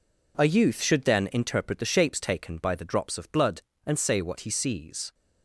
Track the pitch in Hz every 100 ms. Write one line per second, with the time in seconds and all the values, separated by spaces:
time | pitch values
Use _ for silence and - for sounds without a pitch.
0 | _ _ _ - 151 196 190 113 - 156
1 | 127 107 95 120 120 110 - 101 110 -
2 | 165 - - 87 - 82 92 87 87 107
3 | - - - 156 123 85 _ _ - 151
4 | - 107 85 - 110 - 139 95 78 -
5 | - _ _ _